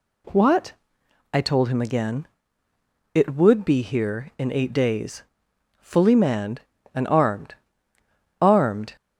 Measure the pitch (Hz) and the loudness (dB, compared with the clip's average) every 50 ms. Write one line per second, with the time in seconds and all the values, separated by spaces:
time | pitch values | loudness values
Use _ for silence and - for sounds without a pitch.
0 | _ _ _ _ _ - - 196 202 262 330 - - - - _ _ _ _ _ | _ _ _ _ _ -2 0 2 2 4 2 0 -2 -8 -20 _ _ _ _ _
1 | _ _ _ _ _ _ - 143 131 - 147 131 127 120 127 120 120 110 127 120 | _ _ _ _ _ _ -4 -4 -2 0 0 0 0 0 -2 -4 -4 -4 -4 -4
2 | 110 110 113 135 160 _ _ _ _ _ _ _ _ _ _ _ _ _ _ _ | -4 -4 -6 -8 -10 _ _ _ _ _ _ _ _ _ _ _ _ _ _ _
3 | _ _ _ - - - 135 143 170 202 240 214 190 - 147 127 120 - 139 120 | _ _ _ 0 0 0 0 4 4 4 4 4 2 0 0 0 -2 -4 -4 -4
4 | 110 104 104 113 131 151 _ - 135 127 - 135 131 127 120 135 127 120 110 107 | -4 -4 -6 -8 -12 -14 _ -6 -6 -4 -4 -4 -6 -4 -2 -2 -2 -2 -2 -4
5 | 113 - - - _ _ _ _ _ _ _ _ _ _ _ _ _ _ - 170 | -8 -10 -14 -18 _ _ _ _ _ _ _ _ _ _ _ _ _ _ 0 2
6 | 180 214 247 240 202 143 120 107 101 101 117 - _ _ _ _ _ _ _ 131 | 4 4 4 4 4 2 0 -4 -6 -8 -10 -12 _ _ _ _ _ _ _ -6
7 | 127 - 151 160 147 113 101 101 - - - _ _ _ _ _ _ _ _ _ | -4 0 2 2 2 0 -2 -6 -12 -20 -20 _ _ _ _ _ _ _ _ _
8 | _ _ _ _ _ _ _ _ - 202 214 208 143 117 101 104 107 - - _ | _ _ _ _ _ _ _ _ 4 4 4 4 2 0 -2 -6 -10 -12 -16 _
9 | _ _ _ | _ _ _